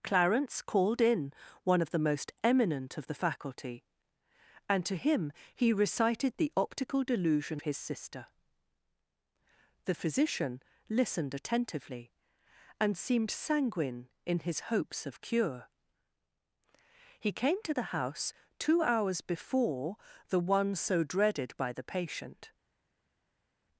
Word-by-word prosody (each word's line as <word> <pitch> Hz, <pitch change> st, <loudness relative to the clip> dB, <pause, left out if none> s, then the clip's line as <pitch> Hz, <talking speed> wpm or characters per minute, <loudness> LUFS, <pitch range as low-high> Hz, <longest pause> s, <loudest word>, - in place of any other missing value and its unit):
Clarence 200 Hz, +9 st, +3 dB
called 210 Hz, +4 st, +2 dB
in 230 Hz, -12 st, +4 dB, 0.3 s
one 180 Hz, -1 st, +5 dB
of 165 Hz, -, -2 dB
the 170 Hz, -, +1 dB
most 150 Hz, -2 st, 0 dB
eminent 190 Hz, -, +3 dB
of 150 Hz, -, -7 dB
the 150 Hz, -, -5 dB
faculty, 135 Hz, -7 st, -4 dB, 0.8 s
and 195 Hz, -3 st, +2 dB
to 190 Hz, -, 0 dB
him 190 Hz, -, +1 dB, 0.2 s
he 230 Hz, -2 st, +4 dB
recited 225 Hz, +4 st, +2 dB
the 315 Hz, -2 st, +1 dB
optical 270 Hz, 0 st, 0 dB
delusion 160 Hz, -, +1 dB
his 145 Hz, -3 st, -2 dB
sister. -, -, -8 dB, 1.6 s
The 185 Hz, -, 0 dB
physician 160 Hz, -, 0 dB, 0.3 s
listened 190 Hz, -, 0 dB
attentively, 140 Hz, -, -3 dB, 0.7 s
and 205 Hz, -3 st, +3 dB
seemed 230 Hz, +1 st, +1 dB
sanguine 165 Hz, -, -1 dB, 0.2 s
in 175 Hz, -1 st, 0 dB
his 165 Hz, -1 st, -3 dB
hopes 225 Hz, -, -1 dB
of -, -, -9 dB
cure. 220 Hz, -, -1 dB, 1.5 s
He 210 Hz, -, 0 dB
came 295 Hz, -, +1 dB
to 310 Hz, -, -1 dB
the -, -, -3 dB
house -, -, -2 dB, 0.3 s
two 325 Hz, +2 st, +4 dB
hours 210 Hz, -, +2 dB
before 175 Hz, -, -1 dB, 0.3 s
the 185 Hz, -2 st, +3 dB
one 195 Hz, +2 st, +2 dB
so 175 Hz, -2 st, +2 dB
dreaded 190 Hz, -2 st, +1 dB
by 125 Hz, -2 st, -2 dB
the 130 Hz, -, -9 dB
patient. 175 Hz, +4 st, -6 dB
185 Hz, 120 wpm, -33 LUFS, 150-235 Hz, 1.6 s, one